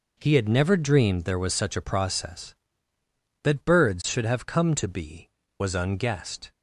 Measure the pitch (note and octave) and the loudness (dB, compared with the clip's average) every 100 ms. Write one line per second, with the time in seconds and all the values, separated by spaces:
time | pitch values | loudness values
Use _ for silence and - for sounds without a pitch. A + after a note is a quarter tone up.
0 | _ _ D3 D3 G#2 A#2+ D3+ G3 C#3+ C#3+ | _ _ 2 2 4 2 4 2 4 4
1 | G#2+ F#2 E2+ F#2 F#2 - G#2 G#2 - G2+ | 4 0 -2 -2 -2 -2 -4 -4 -4 -2
2 | F#2+ - - F2 - _ _ _ _ _ | -2 -4 -8 -14 -18 _ _ _ _ _
3 | _ _ _ _ - D3 - F3 B2+ F2+ | _ _ _ _ -2 -2 4 4 4 2
4 | - - A2+ B2 - E3 E3+ D3+ G2 F#2 | -4 -2 -2 -2 -2 0 2 0 -2 -6
5 | D#2 E2 - _ _ _ G2 F#2 F2+ F#2+ | -10 -14 -20 _ _ _ -2 -2 -2 -2
6 | A#2+ F#2+ - - - _ | -2 -4 -8 -14 -16 _